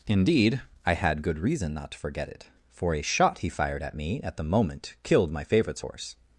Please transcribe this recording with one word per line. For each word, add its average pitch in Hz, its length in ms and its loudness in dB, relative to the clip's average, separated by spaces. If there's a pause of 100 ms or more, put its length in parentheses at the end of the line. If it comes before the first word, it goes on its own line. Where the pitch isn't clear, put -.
Indeed 117 540 4 (240)
I 90 80 4
had 78 280 0
good 78 180 -2
reason 95 340 -2
not 73 180 -10
to - 60 -16
forget 73 320 -8
it, - 200 -18 (240)
for 87 240 -2
a 76 60 -2
shot - 380 0
he 87 100 -2
fired 73 340 -4
at 76 140 -8
me 80 260 -4
at - 140 -8
the 82 80 -6
moment 80 500 0 (100)
killed 107 280 2
my 73 120 -6
favourites 110 380 2
horse. - 360 -12 (240)